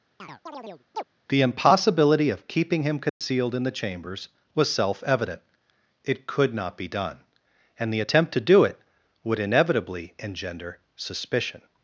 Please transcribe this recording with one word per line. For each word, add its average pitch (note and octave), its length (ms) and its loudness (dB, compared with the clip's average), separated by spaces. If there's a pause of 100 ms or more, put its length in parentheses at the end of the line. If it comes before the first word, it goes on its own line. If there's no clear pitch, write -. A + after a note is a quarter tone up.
(1300)
The C#3 120 4
impossibility D3+ 880 4
of F#2+ 180 -6
keeping E3 360 -2
him D3 160 -2
concealed B2+ 540 -2
in B2 100 -2
the B2+ 80 -2
chambers F#2 580 -10 (260)
was D3+ 160 2
self G2 320 -2
evident. A2 380 -2 (640)
It - 200 -4
could C3+ 280 0
not G2 240 -6
be F#2 100 -8
done, E2+ 300 -6 (600)
and A2+ 160 -2
the A2 80 0
attempt D#3 340 2
to C3 80 0
do E3+ 220 8
it G2 160 0 (440)
would A2+ 160 0
inevitably G#2 800 0
engender F2 600 -10 (180)
suspicion. - 680 -6 (180)